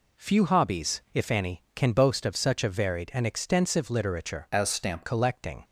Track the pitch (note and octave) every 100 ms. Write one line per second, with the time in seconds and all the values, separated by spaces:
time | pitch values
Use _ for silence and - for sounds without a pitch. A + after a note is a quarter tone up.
0 | _ _ - G3+ F3+ F3+ C3+ F2+ - -
1 | _ C#3 - G#2+ F#2 F2+ _ - B2+ A2+
2 | C3+ - A2 - C#3 B2+ A2 F#2 G2 F2
3 | F2 B2+ A#2 - - F3+ F3+ - - A#2
4 | G2+ E2+ - D#2+ - G2+ G2+ - G2+ E2
5 | - A#2 B2 - F2 B1+ -